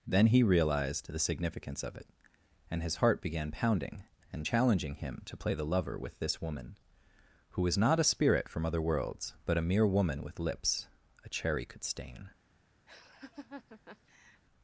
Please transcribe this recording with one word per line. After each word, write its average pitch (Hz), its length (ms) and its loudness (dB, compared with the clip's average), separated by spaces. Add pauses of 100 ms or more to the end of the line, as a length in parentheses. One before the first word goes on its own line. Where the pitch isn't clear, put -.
Then 98 220 6
he 123 140 8
realized 76 680 4
the 80 120 -6
significance 80 640 -4
of - 120 -8
it, - 120 -14 (640)
and 85 100 -2
his 82 160 -4
heart 120 240 2
began 78 300 -4
pounding 104 540 -2 (280)
and 78 140 -6
challenging 104 500 2
him - 300 -6
to - 120 -12
play 110 180 -2
the 76 120 -2
lover 78 320 -2
with - 200 -8
this - 220 -4
woman 76 360 -6 (720)
who 92 120 -2
was 87 140 2
not 135 220 4
a 160 60 2
spirit 110 420 2
from - 180 -4
other 82 160 0
worlds 73 540 -2 (100)
but 85 120 0
a 82 140 0
mere 107 160 4
woman 90 360 2
with 76 160 -10
lips - 480 -4 (380)
a - 40 -16
cherry 73 360 -2
could - 180 -16
stain. - 460 -10 (2250)